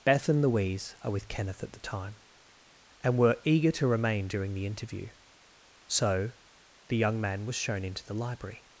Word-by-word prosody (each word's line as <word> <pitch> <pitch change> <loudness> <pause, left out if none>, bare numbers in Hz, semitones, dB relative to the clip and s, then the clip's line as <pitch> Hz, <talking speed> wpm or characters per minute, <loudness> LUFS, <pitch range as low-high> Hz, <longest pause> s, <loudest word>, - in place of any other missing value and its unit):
Beth 135 +3 +5
and 150 -2 +5
Louise 100 -8 +1
are - - -2
with 100 +1 -4
Kenneth 100 -3 -6
at - - -9
the - - -16
time, 100 +2 -8 0.9
and 125 -1 +3
were 120 -1 +6
eager 160 +1 +5
to 150 -4 +1
remain 110 -4 +2
during 100 0 -3
the 95 0 -4
interview, 110 +3 -8 0.8
so 95 +3 +2 0.6
the 120 - 0
young 110 0 +2
man 100 0 -3
was 125 +1 -4
shown 100 -6 -1
into 95 +1 -6
the - - -10
library. 120 +2 -7
110 Hz, 175 wpm, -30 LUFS, 100-120 Hz, 0.9 s, were